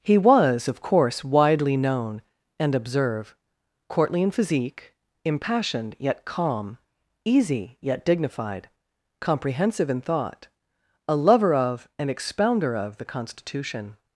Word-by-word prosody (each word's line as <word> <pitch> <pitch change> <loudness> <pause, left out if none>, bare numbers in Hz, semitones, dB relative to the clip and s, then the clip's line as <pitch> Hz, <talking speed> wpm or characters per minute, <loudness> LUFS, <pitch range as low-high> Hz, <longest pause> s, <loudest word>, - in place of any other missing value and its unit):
He 210 -1 +6
was, 200 - +6
of 135 - -4
course, 120 - +2
widely 150 0 +4
known 125 -5 -2 0.4
and 150 -3 +1
observe; 125 -3 -2 0.5
courtly 170 +2 +1
in 195 +2 +2
physique, 155 - -3 0.3
impassioned 155 - -2
yet 140 - -3
calm, 120 - -4 0.4
easy 140 - +1
yet 130 -2 -3
dignified, 125 - -2 0.5
comprehensive 155 - -1
in 125 -1 -2
thought, 160 -2 -4 0.6
a 155 - +2
lover 200 +4 +6
of 125 -3 -1
and 145 -1 -2
expounder 205 - 0
of 105 0 -6
the - - -11
Constitution. 115 -3 -8
140 Hz, 120 wpm, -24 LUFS, 120-170 Hz, 0.6 s, He